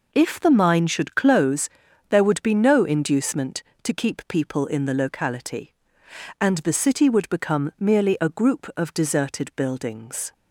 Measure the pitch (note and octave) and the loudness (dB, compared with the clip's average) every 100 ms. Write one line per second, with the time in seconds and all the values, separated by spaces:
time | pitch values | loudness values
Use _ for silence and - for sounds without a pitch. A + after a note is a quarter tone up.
0 | _ C4+ E4 - F4 A#3+ F3+ E3+ E3+ - | _ 0 0 0 2 4 4 2 0 -2
1 | D#3 - C4+ B3 C3+ C#3+ - _ _ _ | -4 0 2 4 2 -2 -6 _ _ _
2 | _ G3+ G3+ G3 A3+ G#3+ B3 C#4+ D#3 D3+ | _ 2 2 0 0 2 4 4 4 0
3 | C#3+ C#3 - D3+ C3+ - _ _ - F#3 | 0 0 0 -4 -6 -8 _ _ -6 -2
4 | A3+ - - E3+ D3 D3 C#3 C#3+ C#3 C3+ | -4 -4 -4 -4 -2 -4 -2 -2 -2 -2
5 | C3+ - C#3+ B2 - A#2 - _ _ _ | -2 -2 -6 -6 -10 -12 -12 _ _ _
6 | _ - - - G3 F3 E3 - C#4 - | _ -20 -20 -2 0 0 -2 0 0 2
7 | C#4+ A3+ - F3 - D3+ C#3+ _ G3+ G#3+ | 2 2 0 -6 -2 -2 -2 _ 2 2
8 | G3+ G3 D#3+ - A#3+ - - - E3+ - | 2 0 -2 0 0 0 -8 -6 -6 -2
9 | D#3 D3+ C#3 - C3+ - C3+ C3 B2 A2 | 0 0 -2 -6 -8 -4 -4 -4 -8 -10
10 | A2+ - - _ _ | -14 -12 -12 _ _